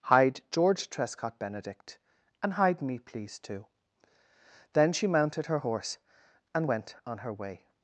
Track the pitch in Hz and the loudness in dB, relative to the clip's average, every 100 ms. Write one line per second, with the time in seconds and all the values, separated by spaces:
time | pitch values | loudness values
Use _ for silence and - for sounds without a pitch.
0 | - 127 131 127 _ 165 180 190 - - | 6 6 6 0 _ 2 2 2 -4 -6
1 | 120 - 113 _ 101 104 101 - - - | -6 -4 -10 _ -8 -8 -10 -14 -18 -20
2 | _ _ _ _ 208 190 190 180 135 123 | _ _ _ _ -4 4 2 4 -4 -6
3 | - 113 104 - - 98 - _ _ _ | -10 -12 -12 -14 -10 -12 -12 _ _ _
4 | _ _ _ _ _ - _ 151 156 175 | _ _ _ _ _ -20 _ 2 4 2
5 | 208 165 151 165 151 151 135 110 - - | 2 2 2 -2 -4 -4 -2 -4 -6 -14
6 | _ _ _ _ _ - 156 113 - - | _ _ _ _ _ -4 -2 -2 -4 -16
7 | - 110 123 104 98 90 _ _ | -12 -10 -8 -8 -10 -12 _ _